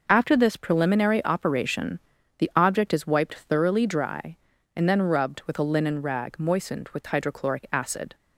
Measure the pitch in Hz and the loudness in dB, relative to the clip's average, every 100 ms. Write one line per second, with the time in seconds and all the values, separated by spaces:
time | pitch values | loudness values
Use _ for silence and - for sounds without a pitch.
0 | - 208 - 285 233 - - 165 170 208 | 4 2 6 4 4 0 0 2 4 4
1 | 208 220 - 170 170 135 - - 82 175 | 2 0 0 -2 0 0 -2 -4 -6 -8
2 | _ _ _ _ 165 - 185 190 214 156 | _ _ _ _ 0 4 4 2 0 -2
3 | - 147 156 - _ 151 175 208 233 160 | 0 0 0 -8 _ 0 2 0 0 -2
4 | 135 76 - 165 _ _ _ - 170 202 | -4 -8 -12 -18 _ _ _ -2 0 2
5 | 185 151 131 143 - - 147 156 151 147 | 2 0 0 -6 -8 -4 0 0 0 -2
6 | 143 127 123 - 160 185 - 135 123 147 | -4 -4 -6 -4 -2 -2 -2 -10 -8 -10
7 | - 147 143 - 135 131 - 139 131 - | -4 -2 -2 -4 -4 -4 -4 -4 -4 -8
8 | - - _ | -10 -14 _